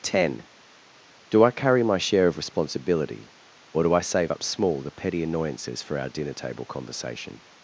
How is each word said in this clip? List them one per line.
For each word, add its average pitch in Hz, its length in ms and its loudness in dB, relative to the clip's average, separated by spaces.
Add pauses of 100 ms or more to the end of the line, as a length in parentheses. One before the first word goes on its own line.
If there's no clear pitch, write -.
Ten. 76 420 0 (840)
Do 110 140 8
I 123 80 8
carry 127 320 2
my 107 140 2
share 92 300 4
of 80 100 2
responsibility, 73 920 -4 (400)
or 82 120 0
do 85 100 4
I 87 80 4
save 87 320 0
up 76 100 -4
small 85 400 -2
the 71 100 -8
petty 87 300 -4
annoyances 80 640 -4
for 76 140 -6
our 65 120 -4
dinner 71 240 -6
table 64 320 -10
conversation? 60 760 -10 (220)